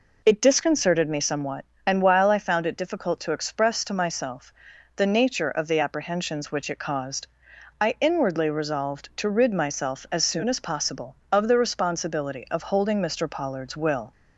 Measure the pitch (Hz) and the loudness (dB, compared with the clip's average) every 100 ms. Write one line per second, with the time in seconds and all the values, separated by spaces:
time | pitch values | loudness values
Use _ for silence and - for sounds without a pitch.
0 | _ _ - 208 262 269 330 294 190 165 | _ _ 2 6 4 4 2 2 4 2
1 | 156 151 - 151 139 139 - _ - 190 | 2 -2 -2 -4 -4 -8 -12 _ 0 4
2 | 190 185 196 208 - 170 165 143 180 - | 6 6 4 2 2 0 0 -4 -8 -6
3 | 175 165 - 151 - - 220 226 - 190 | -4 -4 -4 -4 -6 0 0 0 -4 -2
4 | 175 - 135 127 - _ - - _ - | -2 -4 -8 -10 -16 _ -20 -20 _ -2
5 | 196 208 254 - 151 - 156 160 143 151 | 2 4 2 0 -2 -2 0 0 0 -4
6 | 151 175 - 151 147 147 - 143 - 135 | -4 -6 -4 -6 -4 -6 -6 -8 -4 -4
7 | 131 139 - _ _ - - _ 220 - | -4 -10 -12 _ _ -20 -20 _ -2 2
8 | 302 349 226 165 156 151 151 147 139 143 | 2 4 2 2 0 0 -2 -2 -4 -6
9 | - - 208 208 254 185 147 - 139 135 | -12 -6 -2 2 2 2 -2 -2 -4 -6
10 | - 170 - 170 214 254 - 151 - 135 | -6 -2 0 0 -2 -4 -4 -4 -4 -6
11 | 127 - _ 202 220 240 233 - 180 170 | -12 -16 _ 2 4 2 2 0 -2 -2
12 | 175 156 139 135 - 165 - 196 202 208 | -4 -4 -4 -8 -6 -6 0 0 2 0
13 | 170 - 151 - 135 135 131 156 156 135 | -2 -4 -6 -4 -6 -8 -10 -4 -2 -2
14 | 107 _ _ | -4 _ _